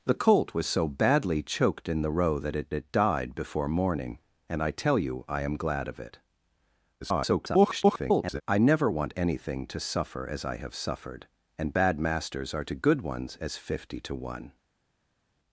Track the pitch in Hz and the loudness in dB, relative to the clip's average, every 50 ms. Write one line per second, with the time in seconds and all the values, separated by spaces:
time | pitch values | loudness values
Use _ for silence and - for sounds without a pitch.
0 | _ 135 123 - - 226 214 165 92 - - 85 80 - - 95 82 78 69 - | _ 0 0 4 6 6 6 6 4 2 0 -2 -2 0 0 0 0 0 0 2
1 | 110 113 139 151 117 92 82 76 71 - - - 139 104 82 - _ - 82 80 | 4 4 4 4 4 2 0 0 -2 -4 0 2 2 2 2 0 _ -2 0 0
2 | 76 78 76 87 87 82 76 71 65 76 73 76 73 _ 76 73 73 _ - 104 | 0 0 2 2 2 2 2 0 -2 -2 -2 -4 -4 _ -6 -6 -6 _ 2 2
3 | 104 107 85 67 64 64 65 73 76 - - 80 71 73 80 85 92 92 85 71 | 2 4 2 0 -2 -6 -6 -8 -8 -4 -2 -2 -2 0 0 0 2 0 0 -2
4 | 67 60 58 - _ _ _ _ _ _ 85 76 78 78 73 - - 147 143 110 | -4 -8 -10 -12 _ _ _ _ _ _ -4 -2 -2 -2 -4 -2 0 2 2 2
5 | 78 65 64 64 62 - 73 71 71 73 73 71 - 78 73 71 65 64 62 - | 0 -2 -4 -6 -6 -6 -4 -4 -2 -2 -4 -2 -2 -2 -2 -2 -4 -6 -8 -10
6 | 58 58 - - _ _ _ _ _ _ _ _ _ _ _ _ _ _ _ _ | -14 -14 -14 -20 _ _ _ _ _ _ _ _ _ _ _ _ _ _ _ _
7 | - - 95 78 67 - 98 85 - - - 185 202 - - - - 202 - - | -4 -2 -2 0 2 2 0 0 0 2 6 6 6 6 4 4 4 4 4 4
8 | - - 101 - - 92 - - _ - 101 104 113 135 156 160 156 113 87 76 | 0 0 2 0 0 -2 -6 -6 _ 0 4 6 6 6 6 4 2 0 2 0
9 | 73 71 - 92 87 87 76 64 - 80 69 67 65 - - 82 - - - 92 | -2 -2 -2 0 0 0 0 0 -2 -4 -4 -4 -6 -6 -8 -8 -8 -4 -2 -2
10 | 78 - - 65 65 - - 69 - 67 62 57 67 64 - - - - 67 - | -4 -2 -6 -8 -6 -6 -6 -6 -4 -6 -6 -6 -8 -10 -10 -8 -6 -6 -6 -6
11 | - 65 62 53 - _ _ _ _ _ _ - 80 76 69 92 95 92 85 73 | -8 -14 -14 -14 -16 _ _ _ _ _ _ -4 -4 0 2 2 2 4 2 2
12 | 78 80 80 80 - - - 67 67 65 - 78 73 - 76 67 - 143 160 135 | 0 0 0 -2 -4 -6 -8 -8 -6 -6 -6 -6 -4 -6 -6 0 2 2 2 2
13 | 92 76 64 62 64 64 - - 80 76 - - - - 82 - - _ - 62 | 0 -6 -6 -6 -8 -8 -8 -8 -8 -8 -8 -10 -6 -6 -6 -6 -6 _ -12 -10
14 | - - 71 65 62 62 60 62 62 - _ _ _ _ _ _ _ _ _ _ | -8 -8 -8 -8 -6 -8 -10 -10 -12 -16 _ _ _ _ _ _ _ _ _ _
15 | _ _ _ _ _ _ _ _ _ _ | _ _ _ _ _ _ _ _ _ _